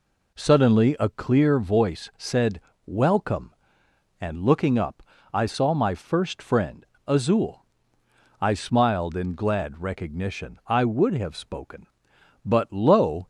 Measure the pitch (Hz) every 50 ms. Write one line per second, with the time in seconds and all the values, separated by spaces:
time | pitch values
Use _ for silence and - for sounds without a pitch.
0 | _ _ _ _ _ _ _ - - - 151 143 135 120 110 110 113 131 151 -
1 | 104 98 _ - - - 123 139 151 151 143 131 107 87 104 110 113 95 80 -
2 | - - _ _ - - - 123 120 113 95 87 _ _ _ _ _ - 90 104
3 | 127 165 196 214 _ - 107 82 - - _ _ _ _ _ _ _ _ _ _
4 | _ _ _ _ 101 85 80 85 92 117 156 - - 147 127 117 95 69 - _
5 | - _ _ _ _ _ - 98 117 107 - - 135 143 165 147 117 101 92 -
6 | - - 165 170 185 - - - - - 127 117 95 73 - - - _ _ _
7 | _ - 143 143 120 143 202 226 165 73 - _ _ _ _ _ _ _ _ _
8 | _ _ _ _ _ _ _ _ 98 104 107 - - - 120 120 120 117 107 90
9 | 85 85 80 90 90 90 87 80 107 104 104 101 85 71 71 80 87 95 90 -
10 | 92 78 73 85 95 101 - - - - - _ _ - 117 123 123 117 107 123
11 | 185 262 196 131 98 82 - - - _ - 69 65 _ - - - _ _ _
12 | _ _ _ _ _ _ _ _ _ 104 113 117 104 _ 98 95 107 143 180 -
13 | 143 82 76 87 92